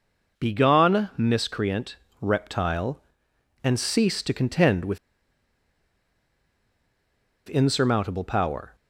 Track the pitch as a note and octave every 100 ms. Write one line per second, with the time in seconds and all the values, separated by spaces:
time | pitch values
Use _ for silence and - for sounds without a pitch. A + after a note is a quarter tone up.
0 | _ _ _ _ A#2 G#2+ C3+ D3+ E3+ G3+
1 | G#3 - A#2 A#2 - - G#2 G2 B2 -
2 | _ _ G2+ G#2 - - F2 E2 G#2 D3
3 | _ _ _ _ _ _ C3 B2 - -
4 | G#3+ - - C3 B2+ - E3 F#2 F#2 G2
5 | _ _ _ _ _ _ _ _ _ _
6 | _ _ _ _ _ _ _ _ _ _
7 | _ _ _ _ - C#3+ C3+ - B2+ A2+
8 | G2+ F#2 F2+ A2 E2+ C#2 - _